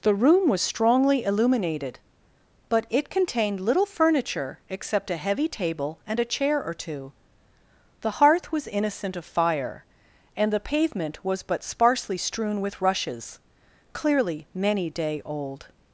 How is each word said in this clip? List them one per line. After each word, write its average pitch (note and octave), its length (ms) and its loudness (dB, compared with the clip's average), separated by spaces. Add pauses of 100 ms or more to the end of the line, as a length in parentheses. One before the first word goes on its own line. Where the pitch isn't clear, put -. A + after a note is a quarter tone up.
The G#3 120 4
room D#4 340 4
was F#3+ 140 0
strongly C4 600 2
illuminated; G3+ 760 0 (680)
but A3+ 200 2
it C#4+ 220 0
contained A3 480 0
little C4+ 260 2
furniture C4 800 0
except G3 440 -4
a E3 60 -2
heavy G3+ 300 0
table D#3+ 600 -4
and A3 120 -2
a A#3 60 0
chair C#4+ 380 -2
or E3+ 100 -4
two, C#3+ 400 -8 (880)
the A3 120 -2
hearth D4+ 420 4
was D4+ 120 -2
innocent G3+ 520 -4
of E3+ 80 -10
fire, D#3 600 -2 (520)
and G#3+ 160 2
the G#3 80 0
pavement A#3 640 -2
was F#3+ 180 -2
but - 220 -4
sparsely A#3 520 0
strewn G#3 440 -4
with G3+ 180 -6
rushes E3 600 -2 (520)
clearly A3 600 0
many F#3+ 360 0
day D3+ 360 -4
old. C#3+ 420 -8 (260)